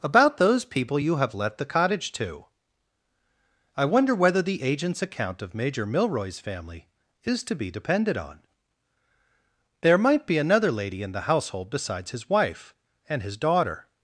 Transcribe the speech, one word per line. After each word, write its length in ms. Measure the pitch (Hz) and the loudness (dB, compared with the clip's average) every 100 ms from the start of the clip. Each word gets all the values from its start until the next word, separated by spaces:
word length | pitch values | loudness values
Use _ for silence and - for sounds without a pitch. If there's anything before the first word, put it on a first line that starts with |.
About 340 | 143 220 294 294 | 6 6 6 4
those 280 | 185 247 | 4 4
people 340 | - 135 123 143 | 0 -4 0 0
you 200 | 147 160 | 0 0
have 160 | 131 | 0
let 240 | 98 104 - | 0 -4 -2
the 80 | 143 | -2
cottage 480 | 165 180 202 - | 0 0 -2 -6
to? 320 | - 101 73 - _ _ _ _ _ _ _ _ _ _ _ _ - | -6 -8 -8 -18 _ _ _ _ _ _ _ _ _ _ _ _ -4
I 80 | |
wonder 320 | 139 226 269 220 | 2 2 2 4
whether 260 | 180 185 | 4 4
the 200 | 180 190 | -2 -2
agent's 400 | 131 143 175 175 | -2 -2 -4 -4
account 400 | 190 - 98 90 | -6 -4 -6 -6
of 120 | 98 | -10
Major 320 | 107 131 131 104 | -4 -4 -4 -2
Milroy's 540 | 139 220 127 98 - | 0 0 -2 -6 -10
family 480 | - 92 82 85 _ _ _ _ 226 | -10 -10 -10 -14 _ _ _ _ -4
is 180 | 247 | -4
to 120 | - 175 | -4 -6
be 140 | 95 | -4
depended 460 | 95 - 190 220 101 | -6 -2 0 0 -4
on? 240 | 73 76 _ _ _ _ _ _ _ _ _ _ _ _ _ _ | -8 -14 _ _ _ _ _ _ _ _ _ _ _ _ _ _
There 160 | 160 180 | 4 6
might 280 | 240 294 - | 6 2 2
be 120 | 156 | 0
another 340 | 151 214 214 | 4 4 2
lady 320 | 110 98 95 | 0 -4 -6
in 80 | 98 | -6
the 100 | 95 | -6
household 480 | 110 156 - 98 92 | 0 0 0 -8 -6
besides 420 | 143 - 92 92 | -6 -6 -8 -8
his 180 | 120 - | -12 0
wife 440 | 202 151 - - _ _ _ _ | 2 2 -4 -18 _ _ _ _
and 120 | 147 | -6
his 140 | 101 104 | -6 -4
daughter." 520 | 151 180 117 80 _ _ | 0 2 0 -6 _ _